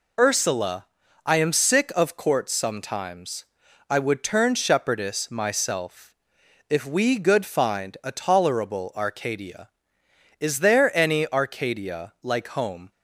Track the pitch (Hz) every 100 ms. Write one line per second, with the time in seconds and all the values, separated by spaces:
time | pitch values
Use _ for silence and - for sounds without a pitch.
0 | _ - 262 254 180 127 98 92 _ _
1 | _ _ - 160 160 156 - 262 277 -
2 | 160 - 156 135 - - 117 107 - 104
3 | 92 87 90 - _ _ _ _ _ 143
4 | 139 143 - 214 240 247 - 143 - 110
5 | 98 - - 117 104 - - 95 90 -
6 | - _ _ _ _ _ _ 147 135 165
7 | 233 254 170 202 196 - 120 101 95 -
8 | 131 - - 190 170 120 101 101 90 107
9 | 104 - 123 107 95 - - _ _ _
10 | _ _ _ _ 156 139 196 240 277 170
11 | 160 151 156 135 139 - 127 117 95 85
12 | 92 _ 123 120 - - 113 87 95 _